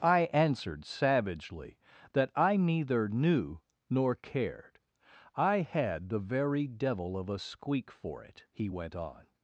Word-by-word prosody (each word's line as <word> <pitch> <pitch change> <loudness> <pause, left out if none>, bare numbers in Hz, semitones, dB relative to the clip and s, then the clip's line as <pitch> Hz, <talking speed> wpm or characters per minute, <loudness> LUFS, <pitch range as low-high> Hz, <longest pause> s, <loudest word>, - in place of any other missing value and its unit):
I 175 +1 +7
answered 120 - +2
savagely 115 - -1 0.4
that 135 -2 +3
I 200 +2 +5
neither 155 - +2
knew 120 - +1 0.3
nor 130 -1 +2
cared. - - -6 0.6
"I 200 +1 +4
had 120 - -2
the 110 - -1
very 140 +8 0
devil 110 -8 -3
of 95 +1 -6
a 100 -1 -3
squeak 140 +4 -4
for - - -10
it," - - -22
he 105 -3 -4
went 90 -2 -8
on. 85 -2 -9
130 Hz, 140 wpm, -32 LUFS, 95-145 Hz, 0.6 s, I